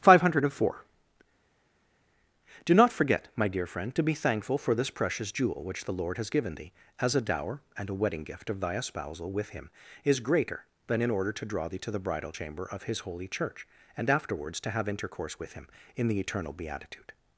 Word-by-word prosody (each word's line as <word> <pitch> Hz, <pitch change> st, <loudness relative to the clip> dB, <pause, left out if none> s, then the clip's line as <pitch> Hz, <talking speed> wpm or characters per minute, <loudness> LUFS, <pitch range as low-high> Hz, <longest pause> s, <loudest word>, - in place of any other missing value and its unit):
Five 185 Hz, -3 st, +13 dB
hundred 150 Hz, -6 st, +4 dB
four, 135 Hz, -, 0 dB, 1.8 s
Do 170 Hz, -, +6 dB
not 235 Hz, +7 st, +11 dB
forget, 155 Hz, -, +2 dB
my 105 Hz, -3 st, +3 dB
dear 95 Hz, -2 st, -2 dB
friend, 100 Hz, +8 st, -6 dB
to 165 Hz, -, +3 dB
be 155 Hz, 0 st, +3 dB
thankful 120 Hz, -4 st, +1 dB
for 140 Hz, -, +2 dB
this 125 Hz, +4 st, +1 dB
precious 110 Hz, -5 st, -2 dB
jewel 120 Hz, +2 st, -1 dB
which 95 Hz, +1 st, -6 dB
the -, -, -3 dB
Lord 90 Hz, -1 st, -3 dB
has 110 Hz, -2 st, -4 dB
given 145 Hz, -, +1 dB
thee -, -, -13 dB, 0.3 s
as 125 Hz, +1 st, +3 dB
a 140 Hz, -, +5 dB
dower 120 Hz, +3 st, -2 dB, 0.2 s
and 100 Hz, 0 st, -6 dB
a -, -, -3 dB
wedding 95 Hz, -6 st, -1 dB
gift 95 Hz, +6 st, -11 dB
of 100 Hz, -3 st, -4 dB
thy 90 Hz, -1 st, -1 dB
espousal 80 Hz, +5 st, -5 dB
with 105 Hz, +2 st, -3 dB
Him -, -, -12 dB, 0.4 s
is 140 Hz, -2 st, +5 dB
greater 115 Hz, -, +1 dB, 0.2 s
than 115 Hz, 0 st, +1 dB
in 120 Hz, -, +3 dB
order 100 Hz, -1 st, 0 dB
to -, -, -6 dB
draw 90 Hz, -7 st, -3 dB
thee 95 Hz, -, -7 dB
to 115 Hz, -, -5 dB
the 105 Hz, -2 st, -3 dB
bridal 95 Hz, -, -4 dB
chamber 75 Hz, 0 st, -7 dB
of -, -, -9 dB
his -, -, -2 dB
holy 90 Hz, +2 st, -8 dB
Church -, -, -4 dB, 0.3 s
and -, -, -3 dB
afterwards -, -, +1 dB
to -, -, -3 dB
have 110 Hz, -2 st, -1 dB
intercourse 100 Hz, 0 st, -5 dB
with -, -, -10 dB
Him -, -, -14 dB, 0.3 s
in 120 Hz, -, +1 dB
the 105 Hz, -3 st, +1 dB
eternal 90 Hz, -6 st, -4 dB
beatitude. -, -, -10 dB
105 Hz, 210 wpm, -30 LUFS, 95-130 Hz, 1.8 s, Five